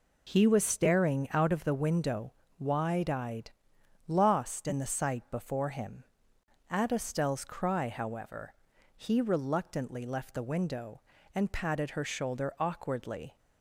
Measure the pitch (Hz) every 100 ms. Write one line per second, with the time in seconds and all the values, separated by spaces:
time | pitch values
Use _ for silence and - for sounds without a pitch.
0 | _ _ - 185 214 214 - - 160 180
1 | 170 135 139 151 160 170 - 139 151 170
2 | 151 110 123 _ _ _ 139 143 165 175
3 | 165 135 120 113 - _ _ _ _ _
4 | - 165 208 180 - - - 139 131 -
5 | 143 123 - 120 - 135 139 135 101 123
6 | - _ _ _ _ _ _ 180 233 233
7 | - - 143 139 - - 180 190 123 110
8 | 113 113 104 110 110 _ _ _ _ _
9 | - 226 226 170 135 160 - 156 123 127
10 | 123 131 - - 120 160 180 127 117 107
11 | _ _ _ 190 202 - 170 156 147 -
12 | 147 - 131 127 139 - 165 165 - 127
13 | 117 104 104 _ _ _